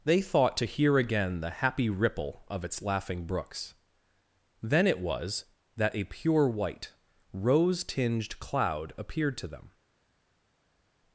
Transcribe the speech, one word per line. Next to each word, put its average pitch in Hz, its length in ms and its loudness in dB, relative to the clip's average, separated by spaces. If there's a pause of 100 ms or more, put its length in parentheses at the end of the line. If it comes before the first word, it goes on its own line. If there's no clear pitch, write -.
They 175 180 4
thought 147 360 4
to 120 80 2
hear 143 320 4
again 104 440 0
the 82 200 -6
happy 131 260 0
ripple 92 600 -2
of 90 180 -6
its - 160 -8
laughing 95 440 -4
brooks. - 500 -6 (880)
Then 147 260 2
it 139 120 2
was 85 460 -4 (300)
that 110 200 0
a 104 100 -2
pure 156 420 2
white, 104 460 -4 (380)
rose 156 520 2
tinged 117 560 -2
cloud 82 580 -2
appeared 143 420 -4
to 95 80 -8
them. 73 240 -14 (1400)